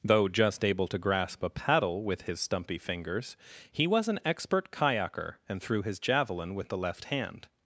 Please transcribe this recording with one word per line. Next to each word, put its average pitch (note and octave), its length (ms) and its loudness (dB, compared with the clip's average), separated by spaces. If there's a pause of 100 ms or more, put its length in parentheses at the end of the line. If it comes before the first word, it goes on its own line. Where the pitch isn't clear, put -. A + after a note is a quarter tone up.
Though G#2+ 240 6
just G#2+ 380 4
able F#2+ 220 2
to G2 100 -4
grasp F#2+ 460 0
a - 60 -2
paddle G#2+ 540 2
with G2 200 -2
his F2 160 -6
stumpy F2+ 380 -4
fingers, F2 600 -6 (340)
he - 140 0
was G#3+ 220 2
an G#3+ 180 -2
expert - 460 0
kayaker F#2+ 640 0 (120)
and G2 140 -4
threw G#2+ 220 0
his G2+ 160 -4
javelin G2 560 0
with G2 140 -6
the G2 80 -4
left F2+ 280 -4
hand. G#2+ 420 -6 (180)